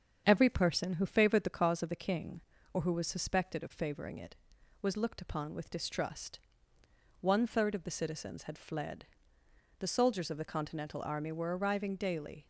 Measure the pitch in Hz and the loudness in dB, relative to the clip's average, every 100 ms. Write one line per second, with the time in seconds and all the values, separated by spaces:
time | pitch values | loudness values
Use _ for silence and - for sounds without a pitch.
0 | _ _ 196 202 254 - 180 - 180 170 | _ _ 6 8 8 6 4 2 -4 -2
1 | 190 - 214 214 - - 170 170 165 175 | 2 6 6 6 2 2 2 2 -2 -4
2 | - 170 - 175 - _ _ 185 165 170 | -2 -2 -4 -10 -14 _ _ -2 0 0
3 | 165 - - 185 180 160 - - 156 147 | -2 -4 0 0 0 -6 -8 -4 -4 -4
4 | - - 92 - _ - - _ 196 190 | -8 -8 -12 -16 _ -20 -20 _ -4 -2
5 | 220 - - 160 147 165 - 170 - - | -4 -4 -6 -6 -4 -6 -6 -6 -4 -2
6 | 147 - - - _ _ _ _ _ _ | -4 -6 -14 -16 _ _ _ _ _ _
7 | _ _ 180 202 233 226 214 196 165 - | _ _ 2 2 4 2 0 -2 -6 -4
8 | 156 160 - - - 156 - 156 156 - | -4 -4 -10 -10 -10 -12 -8 -6 -6 -10
9 | - _ _ _ _ - _ _ 190 - | -16 _ _ _ _ -20 _ _ -4 2
10 | 247 196 165 151 160 156 151 160 147 143 | 2 2 -6 -6 -4 -4 -4 -6 -6 -6
11 | - 151 156 160 165 180 202 202 196 190 | -4 -4 -4 -4 -2 0 0 0 -2 -2
12 | 196 165 147 - | -2 -2 -6 -12